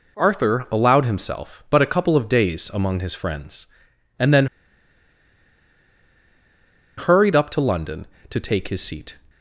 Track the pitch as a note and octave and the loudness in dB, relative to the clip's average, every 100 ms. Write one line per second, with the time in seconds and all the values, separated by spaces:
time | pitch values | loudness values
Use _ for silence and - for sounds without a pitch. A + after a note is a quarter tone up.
0 | _ - F#3 G#3 A2+ A#2+ B2 A2 B2 C#3 | _ 0 0 2 0 0 -2 0 4 4
1 | B2+ G2+ - - - - _ C#3+ C#3 F3+ | 2 -2 -4 -8 -12 -18 _ 2 2 0
2 | F3 D#3 G#2+ B2 F#2+ D#2+ - G2+ F#2+ F#2 | 2 0 2 2 2 -2 -6 -4 -2 -2
3 | F2+ - F2+ D2+ C#2 - - _ _ _ | -6 -6 -8 -8 -12 -18 -18 _ _ _
4 | _ _ C3 C#3+ C3+ _ _ _ _ _ | _ _ 2 4 2 _ _ _ _ _
5 | _ _ _ _ _ _ _ _ _ _ | _ _ _ _ _ _ _ _ _ _
6 | _ _ _ _ _ _ _ _ _ - | _ _ _ _ _ _ _ _ _ -8
7 | - F3+ G#3 D3+ D3 - C3 F2 D2+ D#2 | 2 4 6 2 0 -2 0 -2 -4 -10
8 | - _ _ A#2 - G2+ - F#2+ - D2+ | -14 _ _ -8 -2 -4 -2 -6 -6 -8
9 | - - _ _ | -14 -20 _ _